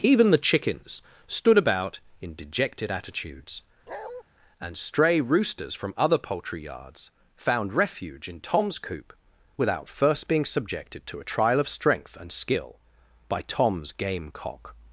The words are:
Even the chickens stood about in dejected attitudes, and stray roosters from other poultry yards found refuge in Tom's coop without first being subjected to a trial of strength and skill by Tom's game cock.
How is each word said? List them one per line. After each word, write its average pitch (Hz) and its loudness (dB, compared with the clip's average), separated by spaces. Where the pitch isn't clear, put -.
Even 226 8
the 160 8
chickens - 0
stood - 6
about 95 2
in 85 -10
dejected 95 -4
attitudes, 78 -10
and 85 -8
stray 165 2
roosters 131 0
from 98 -8
other 156 4
poultry 87 -6
yards 65 -14
found 110 0
refuge 92 -2
in 85 -12
Tom's 208 0
coop - -10
without 92 0
first 143 2
being 156 2
subjected - -4
to - -10
a - -14
trial 120 2
of 143 0
strength - 0
and 87 -8
skill - -2
by 90 -2
Tom's 95 0
game 92 -6
cock. - -12